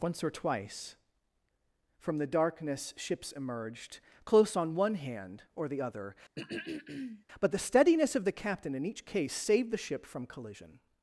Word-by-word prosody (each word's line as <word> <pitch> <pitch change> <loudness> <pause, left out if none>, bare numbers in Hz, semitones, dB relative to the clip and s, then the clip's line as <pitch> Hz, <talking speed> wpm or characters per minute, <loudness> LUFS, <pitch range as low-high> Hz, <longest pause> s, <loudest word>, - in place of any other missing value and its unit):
Once 170 0 -3
or 160 - 0
twice 100 -5 -4 1.0
from 165 - -3
the 145 -1 -1
darkness 160 -2 0
ships 180 - -4
emerged, 120 -4 -8 0.3
close 215 -1 +7
on 165 -3 0
one 200 +5 +2
hand 105 - -9
or 160 - -3
the 140 -1 -5
other; 105 -7 -6 1.3
but 195 - +4
the 200 - 0
steadiness 290 - +6
of 265 - +2
the 195 - +2
captain 190 -8 -4
in 135 +3 -4
each 210 +5 -6
case 150 -11 -2
saved 225 +3 +3
the 220 - 0
ship 145 -8 -6
from 125 - -9
collision. 105 - -15
160 Hz, 160 wpm, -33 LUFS, 125-200 Hz, 1.3 s, close